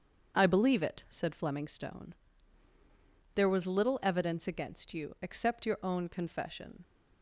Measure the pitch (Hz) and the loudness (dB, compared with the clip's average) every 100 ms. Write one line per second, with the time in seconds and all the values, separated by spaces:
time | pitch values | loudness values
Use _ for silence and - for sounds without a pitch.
0 | _ _ _ 185 190 185 254 240 156 - | _ _ _ 4 6 8 6 4 0 -6
1 | - - 170 - 160 143 147 - - - | -14 -4 -4 -2 -4 -4 -6 -8 -10 -10
2 | - - _ _ _ _ _ _ - - | -16 -18 _ _ _ _ _ _ -20 -20
3 | _ _ _ - 196 190 180 190 226 262 | _ _ _ 2 4 4 2 2 2 2
4 | 196 180 170 165 - - 143 - - 165 | 0 0 0 -2 -4 -6 -8 -8 -8 -8
5 | 147 - 180 - 233 233 220 202 185 180 | -8 -10 -10 -2 -2 0 -4 -2 0 -2
6 | 175 - 170 - 165 - - - - _ | -2 -4 -6 -6 -8 -10 -14 -16 -20 _
7 | _ _ | _ _